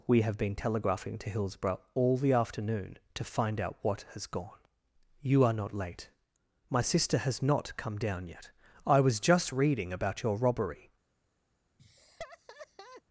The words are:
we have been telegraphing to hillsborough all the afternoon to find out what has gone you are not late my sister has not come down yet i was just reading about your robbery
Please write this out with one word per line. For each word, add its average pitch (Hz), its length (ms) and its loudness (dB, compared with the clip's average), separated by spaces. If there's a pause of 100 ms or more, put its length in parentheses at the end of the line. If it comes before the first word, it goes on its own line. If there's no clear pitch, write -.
we 120 140 6
have 107 160 0
been 101 180 -2
telegraphing 104 640 -2
to - 100 -8
hillsborough 95 500 -2 (140)
all 127 240 4
the 135 160 2
afternoon 107 640 -2 (160)
to - 100 -8
find 110 380 -2
out 90 220 -4
what 101 200 0 (100)
has - 120 -10
gone - 320 -10 (640)
you 135 240 4
are 117 100 4
not 107 220 -6
late 90 340 -8 (600)
my 123 120 2
sister - 360 2
has - 240 -2
not 135 320 0
come 104 240 -6
down 92 300 -4
yet - 240 -18 (340)
i 139 140 6
was 123 180 4
just 170 340 2
reading 127 440 0
about 95 260 -4
your 107 160 0
robbery 113 540 0 (2250)